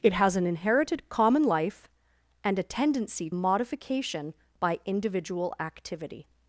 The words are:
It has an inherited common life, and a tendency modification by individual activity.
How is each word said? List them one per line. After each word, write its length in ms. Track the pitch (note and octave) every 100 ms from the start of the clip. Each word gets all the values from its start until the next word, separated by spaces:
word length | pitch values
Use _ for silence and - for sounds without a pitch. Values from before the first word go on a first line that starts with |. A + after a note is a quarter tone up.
It 100 | A3+
has 220 | F3+ G3
an 120 | F#3 F3
inherited 640 | E3 G3 B3 D4+ D#4+ _
common 340 | - A3 C#4+
life, 440 | C#4+ D#3+ E3+ - - _ _ _ _ _
and 140 | G#3 F#3+
a 60 |
tendency 680 | F3+ - D4+ C#4 G#3+ - D#3+
modification 1000 | F3 F#3 G3 A#3+ D4 - C4 B3+ D#3+ D3 - _ _
by 180 | F3+ E3+ -
individual 680 | G3 G#3 F#3 D#3+ F3 F3+ -
activity. 720 | D#3+ - - D#3+ D#3 - - _